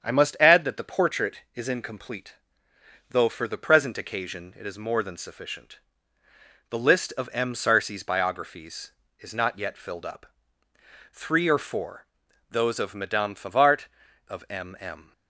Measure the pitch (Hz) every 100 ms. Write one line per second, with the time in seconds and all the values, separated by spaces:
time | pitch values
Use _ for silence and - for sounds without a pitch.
0 | 113 131 147 - 156 175 143 - - -
1 | - - 104 - _ - 117 123 113 107
2 | - 104 - _ _ _ _ _ - -
3 | _ 123 117 - 113 101 - 156 143 107
4 | - 101 92 90 87 101 101 95 107 117
5 | 98 85 - - 87 - 58 - _ _
6 | _ _ _ _ - _ _ 117 127 185
7 | - - 123 117 127 117 - 110 - 101
8 | 87 92 92 87 80 - 80 - - _
9 | _ _ - 107 117 98 98 - - 87
10 | 85 - - _ _ _ _ _ _ -
11 | - - - 160 170 147 - 110 82 -
12 | _ _ _ _ _ 117 117 117 101 104
13 | 98 107 104 98 98 107 143 143 - _
14 | _ _ _ 95 - 98 92 92 92 78
15 | 78 _